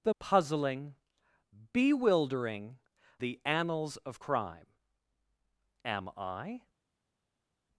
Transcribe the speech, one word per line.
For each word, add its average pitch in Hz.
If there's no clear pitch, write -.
'The -
puzzling, 143
bewildering, 135
the 123
annals 156
of 127
crime' 90
am 101
I?" 101